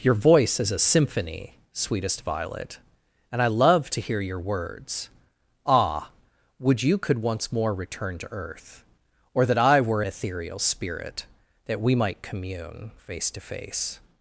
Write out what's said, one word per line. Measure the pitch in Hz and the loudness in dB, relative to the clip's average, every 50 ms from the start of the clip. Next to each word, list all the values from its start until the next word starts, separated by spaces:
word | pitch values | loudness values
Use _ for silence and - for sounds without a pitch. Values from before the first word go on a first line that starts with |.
| - | 4
"Your | 127 120 | 4 2
voice | 110 104 151 170 151 120 - - - | 6 8 8 8 8 6 4 0 -2
is | 117 98 | -2 -2
a | 101 92 | 0 0
symphony, | - - - 165 147 131 - 113 87 82 80 85 - - - _ _ _ _ | 0 4 4 4 2 2 0 -4 -4 -4 -10 -12 -12 -16 -20 _ _ _ _
sweetest | - - - 117 98 92 92 - - - | -8 -4 -2 -2 -2 0 -2 -4 -4 -4
Violet, | 87 78 78 82 - - - - - - - _ _ _ _ _ _ _ _ _ _ | -6 -4 -4 -4 -6 -8 -10 -12 -12 -14 -20 _ _ _ _ _ _ _ _ _ _
and | - 120 | -2 0
I | 123 | 0
love | 117 107 113 127 156 180 170 139 - | 2 4 6 6 6 6 4 2 -4
to | - - | -6 -6
hear | 101 - 113 104 | -4 -4 -4 -4
your | 98 92 92 90 | -4 -4 -6 -6
words. | 85 95 104 92 85 - - - 131 - - - - - _ _ _ _ _ _ _ _ _ _ _ | -4 -4 -4 -4 -4 -8 -10 -14 -14 -12 -10 -12 -12 -14 _ _ _ _ _ _ _ _ _ _ _
Ah, | 147 135 123 104 82 76 78 - - _ _ _ _ _ _ _ _ _ | 4 4 6 4 4 -2 -6 -8 -12 _ _ _ _ _ _ _ _ _
would | _ 127 131 135 110 | _ 0 0 2 2
you | 120 143 196 | 2 0 0
could | 196 - - 139 117 | 0 0 0 0 0
once | 110 117 113 110 - - | 0 -4 -4 -4 -6 -4
more | - 113 113 110 101 | -2 -2 0 0 -2
return | 92 90 - - - 107 95 90 | -4 -6 -10 -8 -8 -8 -8 -8
to | 82 - - | -10 -12 -10
earth, | 113 101 85 82 80 - - - - - _ _ _ _ _ _ _ _ _ _ _ | -10 -10 -10 -10 -12 -16 -18 -20 -20 -20 _ _ _ _ _ _ _ _ _ _ _
or | 127 127 | 2 2
that | 117 120 117 | 4 4 4
I | 120 135 147 143 | 6 6 6 6
were | 123 110 110 107 107 | 4 2 0 -2 -2
ethereal | 98 - - - 101 90 87 85 82 90 101 | -4 -6 -6 -8 -6 -6 -6 -8 -8 -6 -4
spirit, | - - - - 98 90 82 80 80 - - - - - _ _ _ _ _ _ _ | -2 -4 -2 -4 -6 -8 -6 -8 -10 -10 -12 -12 -16 -16 _ _ _ _ _ _ _
that | - 110 104 | -6 -4 0
we | 107 123 131 | 2 2 4
might | 123 110 98 90 _ | 4 2 0 -2 _
commune | - - - 98 92 92 95 87 82 80 82 85 - 113 - | -12 -10 -8 -8 -6 -6 -8 -8 -10 -12 -12 -14 -14 -16 -16
face | - _ - 92 85 - - | -18 _ -12 -10 -8 -8 -8
to | - 98 | -8 -10
face! | - - 101 92 - - - - - - - - _ _ _ _ | -10 -10 -10 -10 -10 -10 -8 -8 -8 -8 -10 -14 _ _ _ _